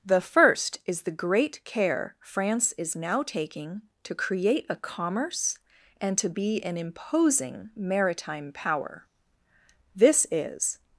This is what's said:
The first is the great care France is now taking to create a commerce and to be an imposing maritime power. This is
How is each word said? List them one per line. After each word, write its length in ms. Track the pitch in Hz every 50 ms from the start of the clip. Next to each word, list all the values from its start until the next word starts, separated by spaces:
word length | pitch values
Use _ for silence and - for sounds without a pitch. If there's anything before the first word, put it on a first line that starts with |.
| _
The 180 | 190 190 185
first 580 | - - - 330 330 254 - - - - - - _
is 160 | - 180 170 -
the 200 | 180 160 - -
great 400 | 175 190 220 294 302 - - _
care 520 | - - 226 202 175 139 - - - - _
France 540 | - - - 196 196 202 220 233 - - -
is 200 | - 170 160 -
now 260 | 165 165 170 190 262
taking 640 | 294 - - 175 156 156 - 151 151 156 180 214 - _ _ _ _
to 120 | - 180
create 500 | - - - 190 185 180 208 269 311 -
a 80 | - -
commerce 840 | - - - - - 175 175 185 220 285 349 - - - - - - _ _ _ _ _ _ _ _
and 180 | - 196 190
to 100 | 190 -
be 320 | 214 165 202 196 214 220 202 -
an 120 | 175 175
imposing 960 | 170 165 170 165 - - - - 320 330 311 262 - 131 127 - 104 196 220 _
maritime 760 | - 196 185 190 202 196 185 170 - - - 151 151 147 143
power. 540 | 143 - - 170 156 143 - - - 175 - _ _ _ _ _ _ _ _ _ _ _ _ _ _ _ _ _ _
This 320 | 190 214 294 302 - - -
is 480 | 175 160 135 - - - - - - - _ _ _